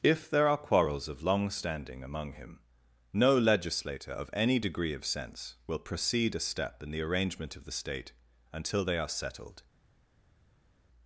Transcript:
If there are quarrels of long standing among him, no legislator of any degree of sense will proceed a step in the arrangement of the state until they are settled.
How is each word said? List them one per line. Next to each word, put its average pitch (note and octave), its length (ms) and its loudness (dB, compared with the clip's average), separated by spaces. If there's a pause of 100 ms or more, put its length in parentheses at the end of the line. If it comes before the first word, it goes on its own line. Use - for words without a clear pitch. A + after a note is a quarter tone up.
If D#3+ 280 4
there D3 160 6
are D3 100 4
quarrels D2+ 500 4
of C#2+ 140 -8
long G2 300 2
standing C#2 520 -6
among C#2+ 300 -6
him, C#2+ 280 -14 (520)
no B2+ 240 6
legislator F2 760 2
of C#2+ 220 -6
any A#2+ 240 2
degree E2+ 360 0
of C2 120 -8
sense - 520 -8 (100)
will D#2+ 100 -2
proceed A2+ 560 -2
a E2 60 -4
step - 420 -4
in D2 80 -10
the D#2 140 -4
arrangement E2+ 520 -2
of C#2 100 -18
the D#2 60 -10
state - 400 -6 (400)
until F#2 320 -2
they F2 140 2
are D2+ 120 -2
settled. - 520 -8 (1400)